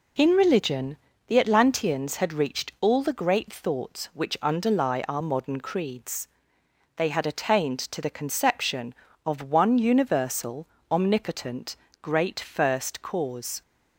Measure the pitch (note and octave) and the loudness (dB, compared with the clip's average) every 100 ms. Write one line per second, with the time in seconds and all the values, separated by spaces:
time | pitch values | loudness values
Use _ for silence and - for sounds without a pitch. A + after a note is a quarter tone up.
0 | _ - D#4 F#4 F#4+ A#3 - C3+ C3 D3 | _ 2 4 6 6 4 2 -4 -4 -10
1 | _ _ _ A#3+ G#3+ G#3+ B3+ B3+ G3 C3+ | _ _ _ 2 4 6 4 2 -2 -2
2 | C#3 - F#3 D#3 C#3+ - - _ G3+ B3 | -4 -4 -4 0 -2 -2 -10 _ 2 2
3 | C#4+ B3+ F3 G3+ - - F#3 C3+ - - | 0 -2 0 0 -2 -6 -4 -4 -6 -12
4 | - C#3 D#3+ - D3 E3 A3 G3+ C3+ B2+ | -14 -6 -6 -2 -2 0 0 0 0 -2
5 | - C#3+ D#3+ C3 C3+ C3+ - G3 D3+ B2 | -4 -4 -2 -4 -4 -8 -6 -6 -6 -10
6 | - - - _ _ _ _ _ _ - | -10 -10 -10 _ _ _ _ _ _ -4
7 | D#3+ D3+ D3+ - - G#3+ D3 C3 - - | 0 0 -2 -4 2 2 2 -4 -6 -6
8 | D3+ - D3 - C4 - - C3+ A#2+ - | -6 -6 -6 0 0 0 -4 -4 -8 -14
9 | _ _ D#3+ C#3+ C#3 D#3 G3+ B3 A3+ B3+ | _ _ -4 -4 2 4 4 4 4 4
10 | C4 D3 B2+ - A#2+ B2+ D#3+ _ _ E3+ | 4 0 0 -6 -6 -10 -14 _ _ 0
11 | F#3+ G#3+ - - B2+ B2 - - _ _ | 2 0 -2 -8 -8 -8 -10 -16 _ _
12 | - D#3+ F3 - - - C#3+ C3 - - | -2 0 0 -6 -8 0 0 0 -4 -10
13 | - F#3 C3+ B2 - - _ _ _ | -6 -4 -4 -6 -10 -12 _ _ _